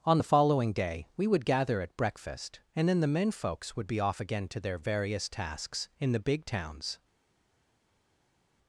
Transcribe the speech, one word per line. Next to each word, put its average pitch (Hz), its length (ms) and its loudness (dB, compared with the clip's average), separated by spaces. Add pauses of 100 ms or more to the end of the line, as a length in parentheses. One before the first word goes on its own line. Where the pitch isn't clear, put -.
On 165 140 6
the 151 80 6
following 147 500 4
day 85 440 -4
we 196 100 0
would 180 180 2
gather 131 360 2
at - 160 -8
breakfast, - 640 -6 (120)
and 160 160 2
then 180 120 4
the 151 80 4
men 185 240 2
folks - 420 -6
would 110 140 -6
be 110 100 -2
off 101 220 0
again 101 300 -4
to - 100 -8
their 95 180 -4
various 104 500 -2
tasks - 720 -8
in 135 140 0
the 117 80 0
big 143 260 -2
towns. 78 540 -8 (1700)